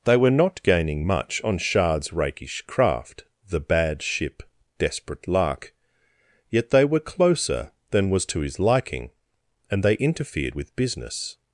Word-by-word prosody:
They 120 0 +6
were 130 +1 +6
not 170 +8 +3
gaining 80 -2 +2
much 95 +1 -1
on - - 0
Shard's 80 -4 +1
rakish - - -4
craft, - - 0 0.2
the - - -1
bad 80 -2 0
ship - - -3 0.4
Desperate - - -4
Lark, 95 0 -1 0.8
yet 115 +1 +1
they 135 0 +7
were 155 +2 +2
closer 175 +1 +1 0.2
than 100 -2 +2
was 95 -1 +1
to 85 - -3
his 70 -2 -6
liking, - - +1 0.6
and 100 -1 0
they 105 +1 +5
interfered 135 - -2
with 70 0 -10
business. 125 - -4
100 Hz, 145 wpm, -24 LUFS, 80-135 Hz, 0.8 s, they